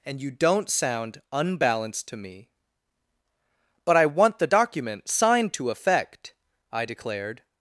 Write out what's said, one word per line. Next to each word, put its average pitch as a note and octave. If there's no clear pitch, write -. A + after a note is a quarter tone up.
And C#3
you C#3
don't E3+
sound A2+
unbalanced C3+
to A#2
me." F#2+
"But E3+
I D#3+
want F3+
the E3
document C#3
signed A#3
to B2
effect," -
I A#2
declared. A2